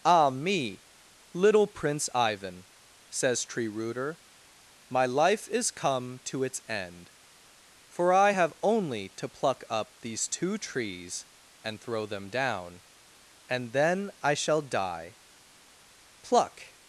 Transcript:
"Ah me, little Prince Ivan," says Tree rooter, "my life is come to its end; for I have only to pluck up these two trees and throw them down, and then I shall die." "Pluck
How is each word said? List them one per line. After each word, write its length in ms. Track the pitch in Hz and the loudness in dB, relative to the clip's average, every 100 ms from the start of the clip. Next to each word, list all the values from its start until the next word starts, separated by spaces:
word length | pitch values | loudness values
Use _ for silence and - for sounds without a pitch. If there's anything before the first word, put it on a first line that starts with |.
"Ah 280 | 156 175 143 | 6 6 6
me, 560 | 131 165 196 117 92 - - - - - | 2 -2 0 -2 -8 -18 -20 -20 -20 -12
little 360 | 175 202 214 202 | 2 4 6 4
Prince 420 | - 151 147 - | 0 -2 -2 -2
Ivan," 500 | 123 113 104 95 90 90 - - - - | 2 0 0 -8 -12 -20 -20 -20 -20 -10
says 380 | - 135 120 | 0 0 0
Tree 220 | - - 113 | -2 -4 -4
rooter, 560 | 104 113 120 139 165 - - - - - - - | -4 -6 -6 -8 -8 -20 -20 -20 -20 -20 -20 -2
"my 160 | 127 | 0
life 420 | 127 131 170 214 - | 2 4 4 2 -2
is 220 | 233 226 | -2 -2
come 520 | - 156 131 123 127 | -2 -2 -2 -6 -12
to 200 | - 139 | -8 -4
its 160 | 131 - - | -4 -6 -8
end; 440 | 107 90 87 85 - - - - - - - - | -8 -8 -14 -20 -20 -20 -20 -20 -20 -20 -20 -14
for 240 | - 175 | 0 4
I 200 | 185 202 | 6 6
have 240 | 190 165 - | 6 2 2
only 460 | 190 226 170 113 95 | 0 2 0 -4 -8
to 180 | - 127 | -8 -10
pluck 380 | - 143 127 - | 0 0 0 -4
up 320 | 113 104 - | -4 -6 -10
these 300 | 120 110 - | -10 -6 -6
two 280 | - 175 214 | -4 -4 -4
trees 680 | - 135 107 90 90 - - - - - 110 | -6 -6 -6 -8 -10 -12 -14 -20 -20 -12 -10
and 160 | 107 | -10
throw 240 | - 113 107 | -6 -4 -4
them 240 | 104 98 | -8 -6
down, 520 | 123 135 101 87 90 - - - - - - - | -2 -2 -4 -8 -16 -20 -20 -20 -20 -20 -20 -6
and 240 | 127 123 | -6 -2
then 380 | 127 156 185 202 - | 0 2 0 -4 -4
I 140 | 143 147 | -2 0
shall 260 | - 156 | 0 0
die." 560 | 139 120 95 85 85 - - - - - - - - - - - | 0 -4 -4 -6 -12 -18 -20 -20 -20 -20 -20 -20 -20 -20 -20 -20
"Pluck 560 | - 240 143 - - - | 2 2 2 -6 -20 -20